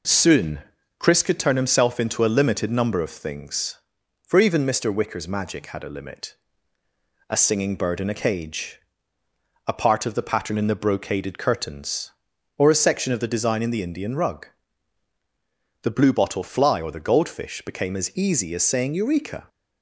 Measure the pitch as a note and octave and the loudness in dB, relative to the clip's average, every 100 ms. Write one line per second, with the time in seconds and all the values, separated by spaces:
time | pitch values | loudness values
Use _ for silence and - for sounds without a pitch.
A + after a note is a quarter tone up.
0 | - - E3+ D3 E2 D2 - _ _ _ | 0 4 6 6 4 -6 -10 _ _ _
1 | - E3+ - F3 D3 C3 C3 - B2 A#2+ | 4 4 2 0 2 0 2 4 2 2
2 | A#2 - A2+ A#2 C#3+ G2+ G#2+ A#2+ A#2+ F#2 | -2 2 2 4 2 2 0 0 0 0
3 | D#2 - D#2 C#2+ C#2 - - - _ _ | -2 -6 -8 -8 -8 -8 -8 -10 _ _
4 | _ _ _ F3+ A3 D#3+ C3+ B2+ A#2 G2+ | _ _ _ 4 4 2 0 0 -2 -2
5 | G#2 F2+ D#2+ G2 F2+ D2 - D2+ C#2 C#2+ | -4 -6 -6 -6 -6 -10 -10 -10 -10 -10
6 | C#2 - - _ _ _ _ _ _ _ | -12 -14 -16 _ _ _ _ _ _ _
7 | _ _ _ G#2 - G2+ G2 G2 F2+ F2 | _ _ _ 0 2 2 0 0 -2 0
8 | G2 G#2 B2 F#2+ D#2+ - - - _ _ | -4 0 -2 -2 -6 -10 -12 -16 _ _
9 | _ _ _ _ _ _ - - A#2+ G#2+ | _ _ _ _ _ _ -8 0 2 2
10 | A#2+ G#2 - A2 - G#2+ G#2+ G#2 G#2 G2 | 0 -4 -2 -4 -2 -2 0 0 0 0
11 | - G2+ F#2+ - - A#2 - C#2+ - - | -2 -4 -4 -4 -2 -2 -4 -10 -10 -10
12 | - _ _ _ _ - D3 D3+ F3 D#3 | -10 _ _ _ _ 2 4 6 2 0
13 | C3+ A#2+ A2+ A2+ A#2 A2 A#2 A#2 F2+ E2+ | -2 -2 -2 0 0 0 -2 -2 -4 -6
14 | G2+ C#3 D#3 D2+ - _ _ _ _ _ | -6 -2 -4 -4 -18 _ _ _ _ _
15 | _ _ _ _ _ _ _ _ A#2 - | _ _ _ _ _ _ _ _ -4 4
16 | C#3 A#2+ G2 G2 - - C#3+ G2+ D#2+ D#2+ | 4 4 0 0 -4 2 2 2 -4 -6
17 | D#2 B2+ D#3 - - - - - F#2 F#2+ | 2 2 2 -6 -10 -10 -12 -6 -4 -4
18 | F2+ - G3 C#3+ F2 E2+ - B2+ C3 E3 | -4 -2 0 0 -2 -2 -2 -2 -2 -2
19 | A3+ D4+ D4+ - - _ _ _ | 0 -2 -2 -12 -14 _ _ _